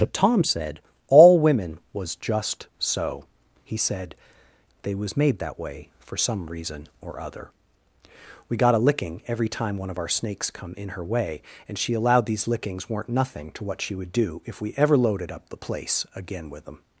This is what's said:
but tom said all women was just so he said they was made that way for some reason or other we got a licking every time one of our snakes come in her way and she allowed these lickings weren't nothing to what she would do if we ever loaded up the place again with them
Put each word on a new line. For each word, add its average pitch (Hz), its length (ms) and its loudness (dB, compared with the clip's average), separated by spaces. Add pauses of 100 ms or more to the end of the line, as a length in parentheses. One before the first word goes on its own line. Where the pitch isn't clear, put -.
but 90 120 -2
tom 220 300 4
said 78 360 -2 (300)
all 170 280 12
women 113 400 2 (160)
was 95 220 -6
just - 500 -4 (140)
so 71 460 -4 (380)
he 110 140 -6
said 92 380 -6 (640)
they 101 140 -4
was 101 200 -6
made 139 220 2
that 80 220 -8
way 73 300 -10 (100)
for - 180 -10
some 98 300 -2
reason 78 400 -10 (140)
or 85 180 -10
other 76 320 -12 (1000)
we 120 80 -2
got 120 160 6
a 113 60 4
licking 110 480 0
every 117 200 -2
time 104 300 -4
one 95 140 -6
of 92 80 -6
our 85 80 -4
snakes - 420 -4
come - 260 -12
in 101 140 -10
her 92 140 -8
way 90 400 -4 (240)
and 104 100 -8
she - 160 -4
allowed 117 320 4
these 107 220 -4
lickings 101 420 -4
weren't 110 200 -6
nothing 117 420 -4
to - 120 -12
what 98 160 -6
she - 140 -8
would 92 180 -8
do 87 320 0
if - 160 -12
we 107 160 -6
ever 147 220 4
loaded 101 340 0
up 80 180 -14
the - 60 -10
place - 600 -6
again 90 340 -10
with 73 160 -14
them 73 140 -14 (220)